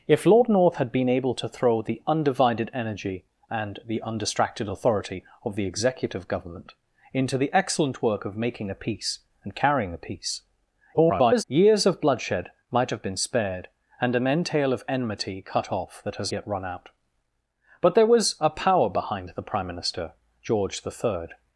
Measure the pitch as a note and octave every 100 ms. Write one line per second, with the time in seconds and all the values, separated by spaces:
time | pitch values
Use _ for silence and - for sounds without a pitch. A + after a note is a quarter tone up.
0 | - D3+ E3 A3 B3 G3+ F3 - B2 C3
1 | B2+ B2+ C3 A#2 A2+ - B2 A2+ G#2+ -
2 | - D#3+ C#3+ B2+ B2 A#2 A2+ C3 A2 G#2
3 | G2 F#2 _ _ _ A2+ G#2 G2 A2+ A2
4 | A2+ A2+ G#2 - A2+ - G#2+ F#2+ C3 G2+
5 | - F#2 _ _ A#2 G2+ F#2+ F2+ A#2+ -
6 | A#2+ G2 F2+ F#2+ E2+ E2+ - _ _ _
7 | _ C3 C3 C3 C#3 F#3+ F#3+ - D3 -
8 | A#2+ G#2 G#2+ G2 A#2+ - G#2 F#2+ - G#2
9 | - - _ _ G2+ - C#3 C#3+ F#2+ E2+
10 | - F#2 - - _ _ _ _ _ -
11 | E3 - A#2 A#3+ - C3 G#3 G#3 F#3+ E3
12 | D3+ B2 - F#2 - _ _ A#2+ B2+ A2+
13 | G2+ F#2+ - B2 G2+ F#2 - _ _ _
14 | B2 A#2+ C3 D3+ F3 D#3 C#3 A#2+ - C3
15 | A#2+ G2+ - F#2+ - A#2 - G2+ F2 -
16 | G#2 - G2+ G2+ G#2+ G2 F#2 F2+ - _
17 | _ _ _ _ _ _ _ _ F3 G3+
18 | A3 A#3 G3 - D#3 - F#3+ F#3 A2 G2
19 | - G2+ F2+ - G2 G#2 F2+ F2 - -
20 | E2 _ _ _ - A2 F#2+ - - -
21 | A#2+ F2+ E2 - _